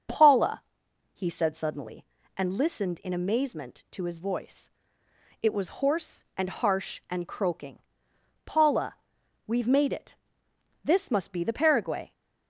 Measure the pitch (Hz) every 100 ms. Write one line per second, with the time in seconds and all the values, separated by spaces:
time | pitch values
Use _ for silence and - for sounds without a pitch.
0 | - - 302 262 165 - _ _ _ _
1 | _ _ 175 - 160 - 156 147 117 -
2 | _ _ _ - 185 196 320 - 190 170
3 | 185 180 180 233 269 156 127 - _ -
4 | 175 170 185 175 - - - _ _ _
5 | _ _ _ _ 220 208 185 - 277 320
6 | - - _ - 185 - 220 190 - -
7 | - 180 175 - 185 165 139 - _ _
8 | _ _ _ _ - 311 302 214 127 -
9 | _ _ _ _ - 240 226 277 285 175
10 | - - _ _ _ _ _ _ 202 370
11 | - 214 - 175 170 226 311 269 170 131
12 | - _ _ _